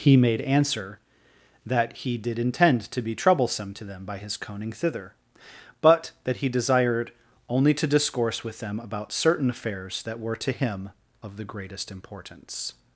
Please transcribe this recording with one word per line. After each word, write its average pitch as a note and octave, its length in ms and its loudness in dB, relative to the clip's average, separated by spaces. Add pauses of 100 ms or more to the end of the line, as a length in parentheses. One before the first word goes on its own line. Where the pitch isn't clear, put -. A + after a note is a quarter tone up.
He C#3 160 10
made A#2+ 240 4
answer, C3+ 560 0 (640)
that A#2 300 0
he A#2+ 240 -4
did A2+ 220 -4
intend B2 500 2
to B2 140 -4
be A2 100 -4
troublesome A2+ 640 0
to - 80 -14
them G2 200 -12
by G2+ 140 -8
his G2+ 180 -10
coning G#2+ 360 -8
thither, A2+ 420 -4 (680)
but D#3+ 300 6 (140)
that B2+ 140 -2
he C3+ 120 -2
desired B2 640 2 (360)
only C#3 280 4
to D3+ 100 -2
discourse C3 580 0
with A2 180 -10
them G#2+ 180 -6
about G#2+ 320 -8
certain D#3+ 360 2
affairs G2 540 -6
that A2+ 180 -8
were A2+ 180 -4
to - 140 -2
him G2+ 380 -4 (320)
of G2+ 160 -12
the A2 60 -10
greatest G2 480 -12
importance. - 840 -14 (220)